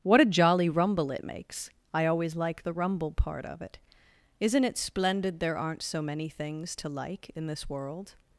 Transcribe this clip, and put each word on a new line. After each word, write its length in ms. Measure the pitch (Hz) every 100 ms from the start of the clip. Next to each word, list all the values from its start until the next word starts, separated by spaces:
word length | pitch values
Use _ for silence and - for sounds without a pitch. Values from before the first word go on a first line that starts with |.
What 180 | 185 240
a 60 | 262
jolly 440 | 170 170 180 175
rumble 420 | 160 180 185 139
it 120 | 131
makes! 460 | - - - - - _ _
I 120 | 160 160
always 300 | 165 165 165
like 280 | 165 165
the 80 | 175
rumble 400 | 170 180 190 156
part 320 | 160 - 151
of 180 | - 165
it. 160 | - - _ - _ _ _ _
Isn't 240 | 214 269
it 140 | 254 -
splendid 640 | - - 185 196 190 165
there 180 | 165 156
aren't 240 | 160 160
so 200 | - 160
many 280 | 151 151 156
things 440 | - 151 156 170 -
to 120 | 156
like 420 | 143 135 185 - 165
in 120 | 160
this 200 | 151 -
world? 480 | 139 139 165 196 - _